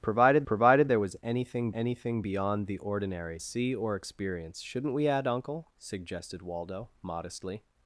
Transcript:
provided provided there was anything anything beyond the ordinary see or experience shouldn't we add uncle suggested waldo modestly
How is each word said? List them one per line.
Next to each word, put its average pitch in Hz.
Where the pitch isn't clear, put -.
provided 131
provided 131
there 117
was 95
anything 120
anything 117
beyond 98
the 98
ordinary 90
see 123
or 107
experience 90
shouldn't 131
we 147
add 139
uncle 143
suggested 90
waldo 90
modestly 90